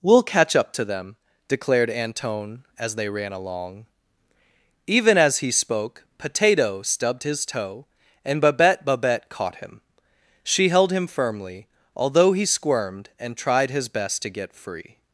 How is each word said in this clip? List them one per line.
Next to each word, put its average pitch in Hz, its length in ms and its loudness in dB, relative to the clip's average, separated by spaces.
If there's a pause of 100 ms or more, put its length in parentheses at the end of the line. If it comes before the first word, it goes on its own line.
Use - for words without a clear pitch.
"We'll 233 200 8
catch - 320 2
up - 180 2
to 120 120 -4
them," 98 320 -10 (300)
declared 123 440 0
Antone 113 720 -8 (160)
as 113 160 -6
they 107 140 -6
ran 101 240 -8
along. 92 520 -12 (1000)
Even 220 300 4
as 151 220 4
he 127 120 -4
spoke, - 540 -4 (120)
Potato 143 640 0
stubbed 123 420 -4
his 147 220 -4
toe, 107 400 -8 (400)
and 147 160 -2
Babette 151 420 4
Babette 123 460 -2
caught - 280 -8
him. - 240 -18 (600)
She 190 260 2
held 180 220 4
him 185 160 -2
firmly, 104 600 -6 (280)
although 165 380 4
he 202 120 -2
squirmed 101 640 -2 (100)
and 120 180 -10
tried 131 320 0
his 131 200 -6
best 101 340 -6
to 107 80 -8
get 95 240 -10
free. - 460 -16 (140)